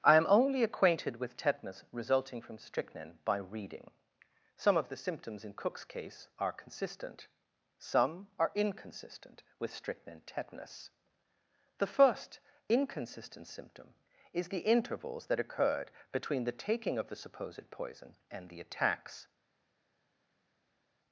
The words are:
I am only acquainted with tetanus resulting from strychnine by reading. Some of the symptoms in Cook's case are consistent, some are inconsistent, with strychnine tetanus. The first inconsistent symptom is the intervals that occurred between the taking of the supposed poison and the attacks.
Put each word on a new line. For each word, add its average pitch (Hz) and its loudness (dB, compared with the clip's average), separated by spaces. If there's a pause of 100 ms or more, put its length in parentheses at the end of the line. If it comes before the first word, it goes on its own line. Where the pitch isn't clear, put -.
I 151 10
am 160 6
only 262 6
acquainted 165 2
with 120 -4
tetanus - -2
resulting 123 0
from 110 -12
strychnine - -8
by 101 2
reading. 98 -8 (680)
Some 196 4
of 156 2
the 127 -6
symptoms 117 -6
in 101 -8
Cook's - -6
case - -10 (120)
are 196 0
consistent, - -10 (500)
some 156 2 (120)
are 165 4
inconsistent, - -4 (160)
with 117 -2
strychnine - -8
tetanus. - -10 (880)
The 202 2
first - 4 (280)
inconsistent 170 -2
symptom - -14 (440)
is 175 -2
the 190 -2
intervals 107 0
that 113 2
occurred 85 0 (200)
between 131 -2
the 120 0
taking 208 0
of 107 -2
the 107 -4
supposed - -10
poison - -8 (160)
and 90 -10
the 85 -12
attacks. - -2 (1800)